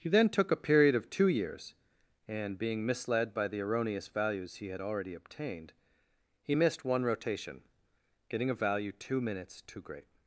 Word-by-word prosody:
He 165 - -4
then 220 +4 +7
took 195 -1 +2
a 165 - +5
period 150 -3 +7
of 115 - -2
two 195 0 +5
years, 185 - -2 0.5
and 105 -3 -5
being 110 +1 -2
misled 120 -4 0
by 105 -1 +1
the 105 0 -5
erroneous 105 -2 -2
values 100 -3 -3
he 100 - -9
had 95 0 -7
already 95 -2 -5
obtained, 85 - -10 0.7
he 145 - 0
missed 160 0 +3
one 130 -1 +1
rotation, 115 - -3 0.7
getting 120 +3 -1
a 130 - +1
value 100 -2 -1
two 130 +6 -3
minutes 100 -7 -6
too - - -14
great. - - -14
110 Hz, 175 wpm, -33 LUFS, 100-130 Hz, 0.7 s, then